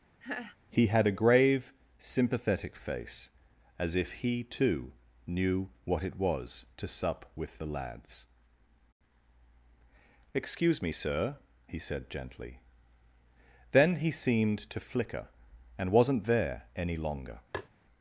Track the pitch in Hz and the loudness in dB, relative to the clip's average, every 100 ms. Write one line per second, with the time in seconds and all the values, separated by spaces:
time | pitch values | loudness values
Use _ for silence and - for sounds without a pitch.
0 | _ _ 240 247 220 - _ - 110 113 | _ _ -10 -10 -10 -18 _ 2 4 4
1 | 104 98 110 123 135 135 - _ _ _ | 2 4 6 6 6 2 -4 _ _ _
2 | - - 123 120 - 90 87 - - 64 | -4 0 2 0 0 -2 -4 -10 -8 -6
3 | 60 - - _ _ _ _ - 87 90 | -6 -10 -12 _ _ _ _ -4 0 0
4 | 87 - 120 120 117 - 131 78 62 - | -2 -4 -4 -4 -6 0 2 2 -6 -16
5 | _ _ - 90 92 92 95 - - 85 | _ _ -4 0 2 0 -2 -10 -2 -2
6 | 90 92 92 71 62 - - - 92 - | -2 -2 -2 -2 -4 -8 -8 -8 -2 0
7 | 87 76 - - 78 - 78 73 64 57 | -2 -4 -10 -10 -10 -8 -6 -6 -6 -12
8 | - - - _ _ _ _ _ _ _ | -14 -14 -16 _ _ _ _ _ _ _
9 | _ _ _ _ _ - _ _ - - | _ _ _ _ _ -20 _ _ -20 -20
10 | _ _ _ 135 - - 170 160 85 - | _ _ _ -4 -2 0 2 2 0 0
11 | 76 73 110 143 _ _ - 82 - 69 | 0 0 -2 -4 _ _ -10 -8 -6 -6
12 | 64 67 64 - 60 62 - - _ _ | -6 -10 -10 -12 -14 -14 -20 -20 _ _
13 | _ _ _ _ _ - - 131 160 160 | _ _ _ _ _ -20 4 6 6 2
14 | 160 - - 113 110 104 - - - 123 | 0 0 2 4 4 0 -6 -10 -4 -4
15 | 110 58 53 - - - - - 92 107 | -4 -8 -12 -20 -20 -20 -18 -6 4 6
16 | 120 131 107 117 76 58 - - 85 82 | 6 2 2 2 2 -4 -10 -6 -4 -2
17 | 78 71 64 57 _ - - _ _ _ | -4 -6 -10 -14 _ -12 -12 _ _ _